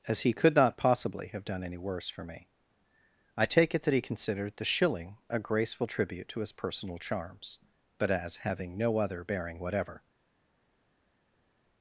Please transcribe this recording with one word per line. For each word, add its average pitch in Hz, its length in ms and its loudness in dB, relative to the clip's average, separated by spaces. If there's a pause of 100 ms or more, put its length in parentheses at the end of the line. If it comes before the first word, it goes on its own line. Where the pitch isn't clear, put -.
As 117 140 2
he 120 120 4
could 160 220 4
not 131 220 6
possibly 117 500 2
have 98 180 -8
done 92 180 -4
any 90 140 -6
worse 90 320 -4
for - 140 -12
me, 82 260 -14 (880)
I 110 80 6
take 165 300 4
it 160 80 0
that 147 100 4
he 127 80 4
considered 101 560 -2
the 107 80 -6
shilling 104 540 0 (100)
a 120 80 0
graceful 110 480 0
tribute 92 440 -4
to - 100 -6
his 104 120 -4
personal 90 460 -6
charms, 95 640 -8 (400)
but 101 100 2
as 87 280 0
having 92 400 -4
no 113 200 2
other 95 260 -2
bearing 85 360 -4
whatever. 90 440 -2 (1800)